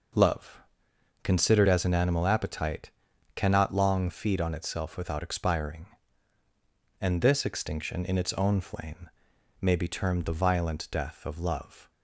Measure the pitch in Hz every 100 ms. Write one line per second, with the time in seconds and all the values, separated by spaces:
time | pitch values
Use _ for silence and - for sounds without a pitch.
0 | _ 110 95 - - - _ _ _ _
1 | _ _ - 92 - 107 98 90 90 87
2 | 87 85 87 110 - - 80 78 - _
3 | _ _ _ - 98 98 98 98 98 95
4 | 92 - 107 92 82 78 - 82 78 -
5 | 85 76 80 - 92 82 76 76 85 _
6 | _ _ _ _ _ _ _ _ _ _
7 | 95 87 120 143 - - - 78 - 85
8 | 90 92 90 - 98 98 - - 78 -
9 | 82 _ _ _ _ _ 95 90 85 -
10 | 95 90 82 82 92 90 85 78 - 82
11 | 69 - - 78 87 71 - - - _